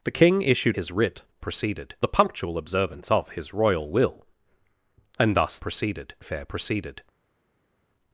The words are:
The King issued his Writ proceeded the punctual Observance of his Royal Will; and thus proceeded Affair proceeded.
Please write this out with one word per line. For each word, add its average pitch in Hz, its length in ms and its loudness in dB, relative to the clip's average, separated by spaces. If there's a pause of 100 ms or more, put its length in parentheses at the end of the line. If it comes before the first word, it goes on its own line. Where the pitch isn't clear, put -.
The - 80 -2
King 180 300 6
issued 120 360 2
his 92 200 -4
Writ 98 320 0 (140)
proceeded - 640 -6
the - 80 2
punctual 90 500 0
Observance 87 520 -2
of 101 200 2
his - 240 -10
Royal 95 360 2
Will; 107 360 0 (920)
and 107 180 4
thus 80 220 2
proceeded - 600 -4
Affair 73 260 -8
proceeded. - 580 -4 (1120)